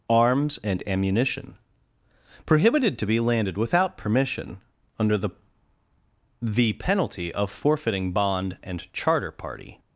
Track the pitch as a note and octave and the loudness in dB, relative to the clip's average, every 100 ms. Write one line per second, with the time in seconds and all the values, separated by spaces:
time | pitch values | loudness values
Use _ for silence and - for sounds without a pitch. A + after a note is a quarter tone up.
0 | - A#2 A#2+ C3 D3 - G#2 F2+ - F#2+ | 2 4 4 2 0 -2 -2 -2 -2 0
1 | F#2+ G2+ C3 - - - _ _ _ _ | 2 2 0 -4 -12 -18 _ _ _ _
2 | _ _ _ - - D#3 G#3 C#4+ A#3 B2+ | _ _ _ -20 2 4 4 4 0 0
3 | G#2 A2+ A#2 A#2 G2 E2+ A#2 F3 F#3 - | 0 2 2 2 0 -2 0 2 0 -4
4 | G#2+ A#2 C3+ - - G2 _ _ _ - | 0 0 0 -4 -10 -14 _ _ _ -2
5 | G#2+ G#2+ G2 - _ _ _ _ _ _ | 0 0 -2 -6 _ _ _ _ _ _
6 | _ _ _ _ A2+ G#2+ A#2 G2 - G3+ | _ _ _ _ -2 2 2 0 0 0
7 | B2 - F2 F#2 G2+ - D3 D3+ - G2 | 0 -4 -6 -2 -4 0 0 2 0 -2
8 | F#2 F#2+ G2+ F#2 F#2+ F#2 - F2+ - - | -2 0 0 0 -4 -8 -8 -10 -8 -4
9 | - D#3+ F2+ - D2 A1 G1+ - _ | -2 -2 -4 -10 -12 -12 -16 -20 _